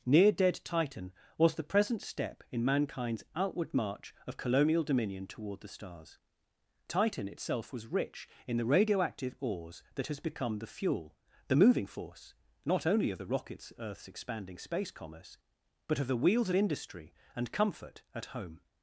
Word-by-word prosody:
Near 165 Hz, +11 st, +9 dB
dead 185 Hz, -3 st, +3 dB
Titan 140 Hz, -, -2 dB, 0.2 s
was 165 Hz, 0 st, +6 dB
the 160 Hz, -, -4 dB
present 205 Hz, +7 st, +2 dB
step -, -, -6 dB
in 120 Hz, -1 st, -1 dB
mankind's 135 Hz, -4 st, 0 dB
outward 180 Hz, -1 st, -2 dB
march 100 Hz, -3 st, -2 dB
of -, -, -7 dB
colonial 150 Hz, +6 st, +4 dB
dominion 105 Hz, -10 st, -1 dB
toward 100 Hz, -2 st, -8 dB
the 105 Hz, -, -12 dB
stars. 90 Hz, -5 st, -13 dB, 0.7 s
Titan 195 Hz, -, +1 dB
itself 115 Hz, +3 st, -4 dB
was 115 Hz, -4 st, -8 dB
rich -, -, -3 dB, 0.2 s
in 120 Hz, -, 0 dB
the 120 Hz, -, 0 dB
radioactive 180 Hz, -, +3 dB
ores 90 Hz, -9 st, -5 dB
that 135 Hz, -2 st, -3 dB
has 150 Hz, -2 st, -4 dB
become 130 Hz, -9 st, -3 dB
the 110 Hz, +2 st, -8 dB
fuel, 80 Hz, -6 st, -3 dB, 0.3 s
the 130 Hz, -, +5 dB
moving 195 Hz, -, +8 dB
force, -, -, -12 dB, 0.3 s
not -, -, +1 dB
only -, -, +4 dB
of -, -, -6 dB
the -, -, -9 dB
rockets -, -, -5 dB
Earth's -, -, -8 dB
expanding 100 Hz, -7 st, -8 dB
space 175 Hz, -, -3 dB
commerce, 80 Hz, +2 st, -14 dB, 0.5 s
but -, -, +1 dB
of 140 Hz, -3 st, -1 dB
the 130 Hz, -, +2 dB
wheels 195 Hz, -, +4 dB
of 180 Hz, -, +2 dB
industry 145 Hz, -, -1 dB, 0.2 s
and 120 Hz, -1 st, -3 dB
comfort 210 Hz, -5 st, -1 dB
at -, -, -5 dB
home. 80 Hz, -1 st, -9 dB
130 Hz, 165 wpm, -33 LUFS, 105-170 Hz, 0.7 s, Near